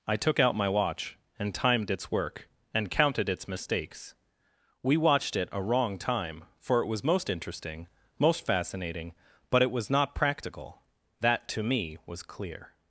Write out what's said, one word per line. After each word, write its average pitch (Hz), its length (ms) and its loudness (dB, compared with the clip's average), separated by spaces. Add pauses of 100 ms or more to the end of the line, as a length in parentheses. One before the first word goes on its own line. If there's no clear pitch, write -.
I 107 80 2
took 151 240 2
out 127 160 6
my 101 140 2
watch 98 480 0 (200)
and 104 160 -2
timed 120 380 2
its - 200 -4
work 90 380 -4 (240)
and 107 180 0
counted 135 380 2
its 92 180 -4
mistakes. - 680 -6 (680)
We 139 140 4
watched 151 380 4
it 92 160 0
a 98 100 -4
wrong 110 360 0
time, 85 480 -4 (140)
for 120 220 2
it 80 60 -2
was 107 160 -4
most 175 260 0
interesting, 82 580 -8 (300)
most 160 280 4
fascinating, 87 680 -2 (360)
but 127 120 4
it 123 100 4
was 113 180 -2
not 139 260 2
practical - 680 -4 (380)
that 117 300 2
to 110 140 -4
me 101 420 -2
was 87 180 -10
clear." - 500 -10 (160)